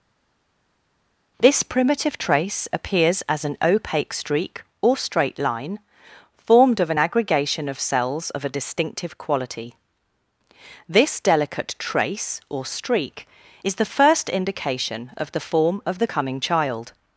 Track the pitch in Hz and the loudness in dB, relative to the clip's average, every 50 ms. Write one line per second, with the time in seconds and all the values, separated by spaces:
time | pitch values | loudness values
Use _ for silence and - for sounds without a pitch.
0 | _ _ _ _ _ _ _ _ _ _ _ _ _ _ _ _ _ _ _ _ | _ _ _ _ _ _ _ _ _ _ _ _ _ _ _ _ _ _ _ _
1 | _ _ _ _ _ _ _ _ 208 269 277 - - _ - 254 254 262 294 - | _ _ _ _ _ _ _ _ 4 6 6 4 -4 _ 0 2 2 2 0 0
2 | - 302 - - - - 156 143 170 202 - - - - - - - - 202 175 | 0 -4 -4 -2 0 0 2 2 0 -2 -6 -8 -6 -6 -6 -6 -4 -2 2 4
3 | 165 165 190 - - - 156 151 - 147 143 - - 165 190 220 - - - 151 | 4 4 2 0 -2 -4 -4 -2 -2 -4 -2 0 2 2 2 2 0 -2 -2 -2
4 | - _ - - - - 147 151 185 - _ - - _ _ _ - 233 269 - | -2 _ -8 -10 -4 -2 -2 -2 -2 -4 _ -18 -20 _ _ _ 2 2 2 2
5 | - - - 170 147 131 - - 143 135 120 117 127 160 202 214 _ _ _ _ | -4 -2 0 0 0 0 -2 -2 -2 -2 -2 -4 -6 -8 -10 -10 _ _ _ _
6 | - - - - - _ _ _ _ - 233 240 262 262 233 196 180 156 160 151 | -20 -20 -20 -20 -20 _ _ _ _ 6 8 8 8 6 6 2 2 2 2 2
7 | 151 170 - 233 220 - 170 143 143 143 - - 147 143 135 - - - 139 127 | 2 2 2 0 2 2 0 0 2 -2 -4 -4 -4 -6 -6 -6 -4 0 0 0
8 | 123 127 139 160 165 - - 147 135 139 127 147 - - - - 160 160 - - | 0 0 -4 -6 -6 -6 -8 -6 -6 -4 -4 -6 -6 -6 -4 -4 -4 -4 -4 -8
9 | - 165 - _ - - 147 131 127 - - - 113 120 - _ _ _ _ _ | -10 -10 -12 _ -4 -2 -2 -2 -2 -6 -8 -12 -12 -14 -16 _ _ _ _ _
10 | _ _ _ _ _ _ _ _ _ _ _ _ - - - - - - 160 208 | _ _ _ _ _ _ _ _ _ _ _ _ -20 -20 -20 -20 -16 2 4 4
11 | 285 - - - _ 202 165 151 151 - - - - - - _ - - - 147 | 4 4 0 0 _ 4 4 4 2 -2 -4 -8 -8 -8 -8 _ -8 -2 0 0
12 | 110 131 196 208 - - - - _ _ - 131 131 - - - - - 247 196 | 0 0 -2 -8 -8 -10 -10 -12 _ _ -8 -8 -8 -8 -10 -10 -4 -2 -2 -2
13 | 139 - _ - - _ _ _ - - - - - 196 185 - 220 - - - | -2 -4 _ -18 -20 _ _ _ -20 -20 -20 -8 -6 -6 -2 -2 -4 -2 4 6
14 | 277 294 330 - - - - 190 185 190 190 - - 143 131 127 - - 110 113 | 6 6 6 4 0 -4 -2 -2 -2 -4 -4 -4 -4 -4 -4 -4 -4 -6 -6 -8
15 | 120 127 - - 156 - - 160 - - - 160 156 165 190 196 _ - 190 185 | -10 -12 -8 -10 -10 -6 -6 -8 -6 0 2 2 2 2 0 -2 _ -6 -2 -2
16 | 226 220 - 156 139 135 127 135 - - 175 165 151 135 120 113 117 - _ _ | -2 -2 0 -2 -2 -2 -4 -6 -2 0 0 0 0 0 -4 -6 -10 -14 _ _
17 | _ _ _ | _ _ _